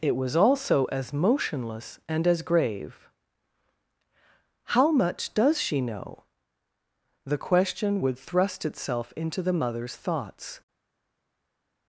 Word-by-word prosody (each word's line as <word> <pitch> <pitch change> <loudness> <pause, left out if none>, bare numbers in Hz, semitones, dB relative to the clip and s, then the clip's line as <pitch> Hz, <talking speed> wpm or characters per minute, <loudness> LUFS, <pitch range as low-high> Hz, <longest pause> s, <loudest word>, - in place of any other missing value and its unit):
It 155 - +1
was 130 +1 -3
also 230 - +4
as 135 +1 -5
motionless 145 - -1
and 160 +1 -1
as 175 -1 +3
grave. 120 - -1 1.7
"How 265 +5 +6
much 225 - 0
does 280 +9 +4
she 145 - 0
know?" 115 -6 -7 1.0
The 145 +2 -2
question 195 +5 +1
would 130 -5 -1
thrust 180 +7 -1
itself 120 -5 -4
into 160 +3 -3
the 185 0 0
mother's 120 -6 -3
thoughts. - - -6
160 Hz, 110 wpm, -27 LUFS, 130-185 Hz, 1.7 s, How